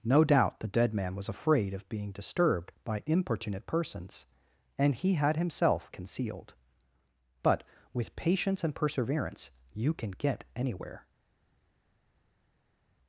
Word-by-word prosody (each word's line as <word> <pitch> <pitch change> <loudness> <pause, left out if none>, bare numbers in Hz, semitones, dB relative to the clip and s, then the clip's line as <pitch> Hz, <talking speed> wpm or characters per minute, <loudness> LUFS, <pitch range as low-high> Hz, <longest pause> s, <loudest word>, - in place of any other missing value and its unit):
No 135 +7 +7
doubt 145 -4 +4
the 110 - -3
dead 115 +2 +3
man 95 -3 -2
was 100 0 -4
afraid 120 -12 +2
of 95 0 -10
being 105 -2 -5
disturbed 100 - +1
by 110 -2 -3
importunate 115 - 0
persons 160 - -3 0.5
and 140 0 +4
he 190 +11 +2
had 150 -2 +3
himself 170 -1 +2
concealed; - - -6 0.9
but - - +4 0.3
with 120 -2 -4
patience 190 +1 +1
and 150 - -2
perseverance 135 - -1 0.2
you 130 +9 0
can 110 -9 -6
get 140 +9 -2
anywhere. 125 -7 -5
125 Hz, 125 wpm, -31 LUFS, 105-155 Hz, 0.9 s, No